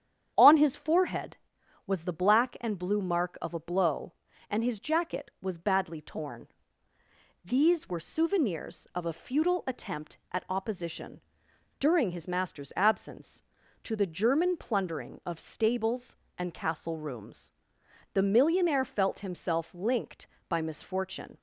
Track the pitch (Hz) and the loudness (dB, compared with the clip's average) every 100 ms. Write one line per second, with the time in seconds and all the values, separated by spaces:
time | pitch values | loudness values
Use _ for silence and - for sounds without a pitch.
0 | _ _ _ - 262 311 285 - - 339 | _ _ _ 8 8 10 4 2 2 2
1 | 339 175 151 - _ _ _ _ - 185 | 2 -2 -6 -16 _ _ _ _ -4 -2
2 | 165 156 185 214 254 - 220 185 180 208 | -2 0 4 4 2 -4 -4 -4 -2 -2
3 | 190 170 175 - 170 165 - 180 175 131 | 0 0 -2 -4 -6 -6 -2 2 2 0
4 | 135 _ _ _ - 220 226 214 - 311 | -8 _ _ _ -4 -2 0 -2 0 0
5 | 339 - - _ 190 170 202 190 - 160 | 0 -6 -8 _ -6 -2 0 0 0 -8
6 | - - 151 117 - _ _ _ _ _ | -8 -8 -6 -8 -14 _ _ _ _ _
7 | _ _ _ _ 175 254 311 339 - 170 | _ _ _ _ -2 4 4 4 -2 -6
8 | - - 320 392 240 160 135 - - 180 | -4 0 2 2 2 0 -6 -10 -6 -4
9 | 165 - - 262 330 359 - 247 - 151 | -4 -6 -2 0 2 0 -2 -6 -6 -6
10 | 156 - _ 180 - 185 - 185 170 - | -8 -16 _ -8 -2 -4 -2 -4 -4 -6
11 | - 160 _ _ _ _ _ _ 285 349 | -10 -14 _ _ _ _ _ _ 2 4
12 | 202 175 185 180 185 - 139 - 208 202 | 2 -2 -4 -2 -4 -6 -8 2 2 2
13 | - 123 - - _ _ _ _ - 214 | -8 -12 -12 -14 _ _ _ _ -6 -2
14 | 190 160 220 285 359 359 - 208 185 156 | -2 2 2 4 2 -2 -2 -2 0 -4
15 | 120 - - 170 - - 220 240 220 247 | -8 -8 -8 -4 -4 2 2 2 0 -2
16 | - - _ - 180 - 185 160 - 160 | -6 -14 _ -6 -6 -2 -4 -4 -4 -4
17 | 151 120 107 - - _ _ _ _ - | -4 -6 -8 -12 -12 _ _ _ _ -20
18 | _ 196 196 214 302 359 349 277 254 - | _ 0 4 4 4 4 2 2 0 0
19 | 196 - 196 175 - 165 - 175 202 247 | 0 0 -8 -4 -2 -2 -2 -4 -2 -2
20 | 151 - - _ _ 165 160 151 - 185 | -4 -14 -16 _ _ -2 -2 -6 -4 -4
21 | 185 - - - | -4 -6 -10 -14